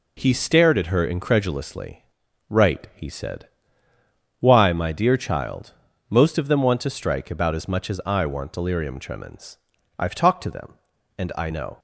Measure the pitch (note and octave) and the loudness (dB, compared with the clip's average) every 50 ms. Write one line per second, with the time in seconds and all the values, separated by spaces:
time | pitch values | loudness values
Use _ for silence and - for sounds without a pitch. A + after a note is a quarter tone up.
0 | _ _ _ - - C3 A#2+ - - - - D#3+ E3+ E3 D3 G#2 E2+ E2 F#2+ F2+ | _ _ _ -2 0 0 0 0 -2 2 4 6 6 6 4 2 0 0 0 0
1 | E2 B1+ E2+ F2+ - - A#2+ G#2+ G2 F#2 D2 C#2 C2+ - - - G1+ G1+ - _ | 0 0 -2 -6 0 2 2 2 2 0 -6 -6 -8 -8 -10 -12 -12 -12 -14 _
2 | _ _ _ _ _ _ _ _ _ _ G#2+ A2 G#2+ F2 D2+ - - - _ - | _ _ _ _ _ _ _ _ _ _ 4 4 4 4 4 -2 -10 -20 _ -12
3 | - C#2+ - - - G1+ G1+ G1+ - _ _ _ _ _ _ _ _ _ _ _ | -12 -12 -10 -10 -10 -10 -10 -10 -16 _ _ _ _ _ _ _ _ _ _ _
4 | _ _ _ _ _ _ _ _ A#2+ B2+ B2+ A2+ G#2 F2+ E2+ E2+ E2 D#2+ D#2 F2 | _ _ _ _ _ _ _ _ 6 6 8 8 8 6 4 0 -2 -2 -2 0
5 | G#2+ A#2+ C3 B2+ - - F2 C#2+ B1 G#1+ G1+ G1+ - - _ _ _ _ _ _ | 2 2 2 0 0 -2 -2 -2 -2 -4 -8 -12 -14 -18 _ _ _ _ _ _
6 | _ _ G2+ A#2 C#3+ D#3+ - E3 C#3+ C#3 D3+ C#3+ C3+ B2+ B2 A#2+ - - - - | _ _ 6 6 6 6 4 -4 0 0 0 2 2 2 0 0 -2 -6 -8 -4
7 | - E2+ C#2+ C2+ - - F2 D#2+ F2 E2 D#2+ D#2+ - - F#2 F#2 - - G2+ F2+ | -2 -2 -2 -2 -4 -8 -4 -2 0 0 0 -2 -4 -4 -4 -4 -4 -4 -6 -6
8 | - F#2+ G2+ G2 E2+ D2 C#2 C#2 C#2 - - F2 F2 F2+ F2+ E2+ D#2 C2+ C2 C2+ | -4 -2 -2 -2 -2 -2 -4 -6 -8 -8 -8 -6 -4 -2 -2 -2 -4 -4 -8 -10
9 | - - C2 G1+ G1+ G1+ G1+ - - - - _ _ _ _ _ _ _ _ - | -10 -10 -10 -10 -12 -14 -16 -18 -20 -20 -20 _ _ _ _ _ _ _ _ -6
10 | F2+ F#2 - - - F3+ F3+ - - F#2 - - - - - _ _ _ _ _ | -6 -6 -2 2 2 2 2 2 -8 -8 -8 -8 -14 -16 -20 _ _ _ _ _
11 | _ _ _ - F#2 E2+ - - E2+ D#2+ D#2+ D2+ C2 G1+ - _ | _ _ _ -6 -6 -6 -4 -6 -6 -4 -4 -6 -6 -8 -10 _